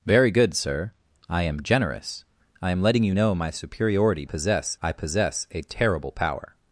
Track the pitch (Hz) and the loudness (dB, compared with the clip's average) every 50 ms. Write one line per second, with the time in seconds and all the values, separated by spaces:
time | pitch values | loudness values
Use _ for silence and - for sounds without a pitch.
0 | _ - 101 123 131 117 90 117 120 95 - - - 73 69 73 90 113 _ _ | _ 4 4 6 6 6 6 4 4 4 2 -4 -4 -4 -4 -4 -6 -8 _ _
1 | _ _ _ _ _ - 85 87 87 82 73 73 73 - 113 135 117 78 57 53 | _ _ _ _ _ -4 -2 0 0 0 -2 -4 0 0 2 2 2 -2 -4 -8
2 | - - - - _ _ _ _ _ _ _ _ - 92 90 90 92 110 117 120 | -10 -14 -14 -14 _ _ _ _ _ _ _ _ -2 -2 0 2 2 2 4 4
3 | 113 98 92 98 110 110 95 85 82 80 - - - 76 - - 113 110 101 98 | 2 2 2 2 2 2 2 0 -2 -4 -6 -8 -12 -14 -6 -2 0 2 2 4
4 | 107 110 92 76 71 - - 80 76 101 107 80 - - - _ - 82 82 - | 4 2 2 0 -4 -8 -6 -4 0 0 0 0 -2 -4 -8 _ -4 -4 -4 -4
5 | - 78 82 104 104 80 - - - _ - 85 73 _ - - 120 110 90 76 | -6 -4 0 0 0 0 -2 -6 -10 _ -8 -10 -10 _ -4 -2 0 0 0 -2
6 | 69 69 _ - 87 78 71 - - - _ _ _ _ | -4 -8 _ -2 -2 -2 -2 -4 -10 -16 _ _ _ _